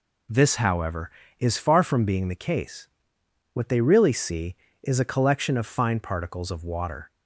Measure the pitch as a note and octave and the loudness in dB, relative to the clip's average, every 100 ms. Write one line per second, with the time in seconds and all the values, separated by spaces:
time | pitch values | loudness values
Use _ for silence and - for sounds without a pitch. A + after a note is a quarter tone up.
0 | _ _ - A2+ C#3+ - A2 F2 E2 E2 | _ _ -2 2 4 4 0 0 -2 -6
1 | E2 - - _ B2 - - D#3+ F3 B2+ | -10 -14 -20 _ -2 0 4 4 4 0
2 | G#2 F#2+ F#2 F2+ - D3+ C#2+ - - _ | 2 0 -2 -6 -4 -4 -4 -14 -20 _
3 | _ _ _ _ _ B2 A#2 A#2+ A#2+ G#3+ | _ _ _ _ _ -8 -2 2 6 6
4 | F#3+ A#2 - E2+ E2+ - _ _ - C3 | 6 2 -4 -6 -6 -10 _ _ -2 -2
5 | B2 - C3+ C#3 - B2+ A2 - A#2 A2+ | 0 0 2 0 0 -2 -2 -2 0 -2
6 | - F2+ F2 F2+ F2+ F2 E2+ E2+ F2 C#2+ | -4 -6 -6 -8 -8 -8 -6 -6 -6 -8
7 | - _ | -16 _